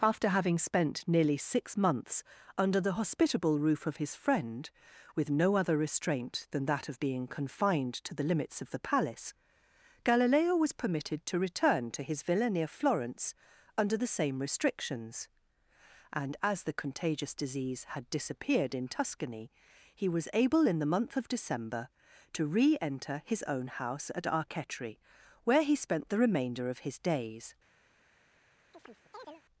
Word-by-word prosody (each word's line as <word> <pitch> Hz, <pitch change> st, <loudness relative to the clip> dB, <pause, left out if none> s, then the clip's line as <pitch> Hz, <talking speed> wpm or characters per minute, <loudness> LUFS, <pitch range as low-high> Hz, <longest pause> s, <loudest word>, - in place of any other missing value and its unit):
After 220 Hz, 0 st, +4 dB
having 185 Hz, -3 st, +3 dB
spent 165 Hz, -2 st, +1 dB
nearly 160 Hz, -4 st, +4 dB
six 245 Hz, -, +2 dB
months 180 Hz, -, +1 dB, 0.3 s
under 195 Hz, 0 st, +3 dB
the 195 Hz, 0 st, +1 dB
hospitable 180 Hz, -, +2 dB
roof 150 Hz, 0 st, +2 dB
of 155 Hz, -2 st, -3 dB
his 150 Hz, -2 st, -3 dB
friend, 145 Hz, -, -1 dB, 0.4 s
with 150 Hz, -2 st, -1 dB
no 180 Hz, +8 st, +4 dB
other 175 Hz, -4 st, +3 dB
restraint 150 Hz, -3 st, -1 dB
than 145 Hz, -2 st, -2 dB
that 145 Hz, 0 st, -1 dB
of 145 Hz, -2 st, -9 dB
being 130 Hz, -3 st, -2 dB
confined 140 Hz, -1 st, -1 dB
to -, -, -7 dB
the -, -, -4 dB
limits 155 Hz, 0 st, 0 dB
of -, -, -9 dB
the -, -, -5 dB
palace, -, -, -1 dB, 0.7 s
Galileo 265 Hz, +9 st, +5 dB
was 315 Hz, -3 st, +3 dB
permitted 155 Hz, -1 st, -4 dB
to 175 Hz, -, -1 dB
return 185 Hz, -, +2 dB
to 140 Hz, -, -6 dB
his 150 Hz, +1 st, -2 dB
villa 205 Hz, +9 st, +1 dB
near 165 Hz, -5 st, 0 dB
Florence 150 Hz, -, 0 dB, 0.4 s
under 215 Hz, 0 st, +3 dB
the 245 Hz, +1 st, +1 dB
same 140 Hz, -5 st, +1 dB
restrictions; 135 Hz, -, -2 dB, 0.8 s
and 145 Hz, -1 st, -4 dB
as 205 Hz, -3 st, +1 dB
the 155 Hz, -1 st, -5 dB
contagious 145 Hz, +1 st, -3 dB
disease 130 Hz, -3 st, -4 dB
had 120 Hz, -, -10 dB
disappeared 155 Hz, -, 0 dB
in 130 Hz, -1 st, -4 dB
Tuscany, 120 Hz, -, -3 dB, 0.5 s
he 190 Hz, -2 st, 0 dB
was 170 Hz, -2 st, -1 dB
able 260 Hz, +8 st, +5 dB
in 170 Hz, -, +1 dB
the 150 Hz, 0 st, 0 dB
month 220 Hz, +8 st, 0 dB
of 265 Hz, -3 st, -1 dB
December 120 Hz, -, -2 dB, 0.5 s
to 160 Hz, -, 0 dB
re 240 Hz, -, +5 dB
enter 140 Hz, 0 st, -5 dB
his 225 Hz, +4 st, +1 dB
own 130 Hz, -4 st, -3 dB
house 130 Hz, +2 st, -5 dB
at 180 Hz, -, -6 dB
Arcetri, 150 Hz, -7 st, -4 dB, 0.5 s
where 275 Hz, +7 st, +6 dB
he 295 Hz, -1 st, +3 dB
spent 180 Hz, -, 0 dB
the 205 Hz, -, 0 dB
remainder 125 Hz, -, +2 dB
of 125 Hz, -1 st, -5 dB
his 140 Hz, -, -5 dB
days. 115 Hz, -10 st, -3 dB
155 Hz, 150 wpm, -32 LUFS, 135-205 Hz, 0.8 s, where